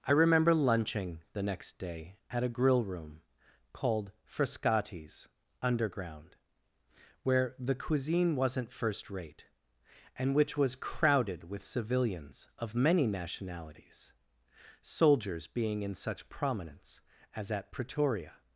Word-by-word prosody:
I 140 Hz, -, +4 dB
remember 165 Hz, +2 st, +7 dB
lunching 110 Hz, -, +1 dB
the 100 Hz, -, -3 dB
next 100 Hz, -3 st, -4 dB
day 85 Hz, +2 st, -9 dB
at 120 Hz, 0 st, -1 dB
a -, -, +2 dB
grill 125 Hz, 0 st, +4 dB
room, 80 Hz, -5 st, -9 dB, 0.5 s
called 110 Hz, -4 st, -1 dB
Frascati's, 105 Hz, -, -1 dB, 0.3 s
underground, 95 Hz, -11 st, -3 dB, 0.9 s
where 130 Hz, -1 st, +2 dB
the 130 Hz, +1 st, 0 dB
cuisine 160 Hz, +4 st, +1 dB
wasn't 130 Hz, -2 st, 0 dB
first 110 Hz, -4 st, -3 dB
rate, 90 Hz, -6 st, -10 dB, 0.7 s
and 135 Hz, +2 st, 0 dB
which 150 Hz, 0 st, +3 dB
was 130 Hz, -3 st, +3 dB
crowded 120 Hz, -, +2 dB
with 100 Hz, 0 st, -6 dB
civilians 110 Hz, -, -1 dB
of 115 Hz, -1 st, -6 dB
many 150 Hz, +3 st, +5 dB
nationalities, 85 Hz, -4 st, -7 dB, 0.7 s
soldiers 100 Hz, -, +4 dB
being 110 Hz, -3 st, -2 dB
in 100 Hz, -1 st, -4 dB
such -, -, -4 dB
prominence 80 Hz, -4 st, -5 dB, 0.3 s
as 105 Hz, -1 st, -3 dB
at 100 Hz, -2 st, -4 dB
Pretoria. 130 Hz, -, -2 dB
115 Hz, 115 wpm, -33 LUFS, 95-130 Hz, 0.9 s, remember